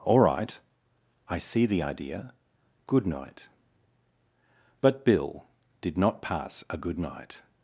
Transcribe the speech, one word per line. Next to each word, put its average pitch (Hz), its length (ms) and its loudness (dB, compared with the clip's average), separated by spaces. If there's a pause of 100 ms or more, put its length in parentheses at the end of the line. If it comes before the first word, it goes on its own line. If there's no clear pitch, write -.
All 117 160 6
right, 85 400 2 (680)
I 87 120 -4
see 117 280 0
the 95 160 0
idea. 73 500 -8 (540)
Good 127 180 2
night.' 69 440 -8 (1300)
But 135 240 2
Bill 80 420 2 (340)
did 85 160 -4
not 98 240 2
pass - 480 -8
a - 80 -8
good 85 220 -8
night. - 440 -10 (200)